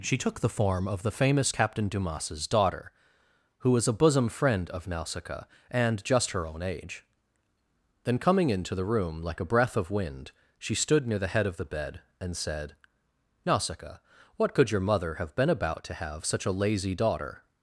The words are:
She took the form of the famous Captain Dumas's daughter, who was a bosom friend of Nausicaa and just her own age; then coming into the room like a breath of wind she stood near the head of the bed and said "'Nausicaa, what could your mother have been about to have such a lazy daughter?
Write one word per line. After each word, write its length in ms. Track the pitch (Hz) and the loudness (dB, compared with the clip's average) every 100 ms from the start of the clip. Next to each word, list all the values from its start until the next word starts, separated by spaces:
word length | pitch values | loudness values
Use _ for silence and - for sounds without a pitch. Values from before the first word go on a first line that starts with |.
She 160 | 98 131 | 0 0
took 220 | 233 220 | -2 -2
the 100 | 120 | -2
form 380 | - 101 92 98 | 2 0 2 -2
of 160 | 101 | -2
the 80 | 107 | -4
famous 400 | - 135 143 131 | 2 4 4 2
Captain 400 | - 113 - 104 | 2 0 2 -2
Dumas's 580 | 101 90 80 - 78 80 | 0 -2 -4 -8 -8 2
daughter, 460 | 113 95 76 - _ _ _ _ _ _ _ | 4 4 2 -14 _ _ _ _ _ _ _
who 140 | 127 | 2
was 160 | 120 117 | 4 2
a 40 | |
bosom 360 | 110 160 139 113 | 4 6 6 0
friend 420 | - 139 101 87 | 2 2 2 -2
of 160 | 87 90 | -8 -6
Nausicaa 600 | 87 - - - 71 - - _ | -6 -6 -8 -8 -10 -12 -20 _
and 340 | 123 117 113 | 0 2 0
just 260 | - 127 - | 2 2 2
her 160 | 98 80 | -2 -4
own 160 | 80 | -4
age; 420 | 92 82 82 - _ _ _ _ _ _ _ _ _ _ | -6 -6 -10 -16 _ _ _ _ _ _ _ _ _ _
then 120 | 117 123 | -2 2
coming 320 | - 190 165 | 4 4 4
into 280 | 95 87 92 | 2 -2 -4
the 80 | |
room 380 | 95 113 87 80 | 0 0 0 -4
like 180 | 85 - | -6 -6
a 100 | 120 | 2
breath 260 | 117 120 117 | 2 4 0
of 140 | 87 | -2
wind 400 | 101 85 67 73 _ _ _ | -2 -4 -8 -14 _ _ _
she 180 | - | -6
stood 300 | 110 - 151 | -4 2 2
near 140 | 120 104 | 2 -2
the 160 | 95 | 0
head 120 | 110 101 | 0 0
of 100 | 85 | -4
the 80 | |
bed 360 | 85 76 69 - _ _ | -8 -6 -8 -10 _ _
and 160 | 92 87 | -8 -6
said 400 | - 76 73 - _ _ _ _ _ _ | -6 -6 -8 -14 _ _ _ _ _ _
"'Nausicaa, 540 | 180 139 - 95 80 - _ - - - | 0 0 0 -8 -12 -18 _ -20 -20 -2
what 180 | 214 | 0
could 160 | - 123 | 4 4
your 100 | 107 | 4
mother 340 | 92 101 85 | 2 2 0
have 200 | 78 85 | -4 -4
been 160 | - 143 | 0 0
about 320 | 147 82 - | 2 -2 -4
to 120 | - | -8
have 300 | 87 78 78 | -8 -8 -6
such 220 | - - 107 | -4 -2 -2
a 60 | |
lazy 420 | 95 101 107 95 | 0 2 2 -2
daughter? 480 | 90 113 80 69 - _ _ | 0 0 0 -6 -10 _ _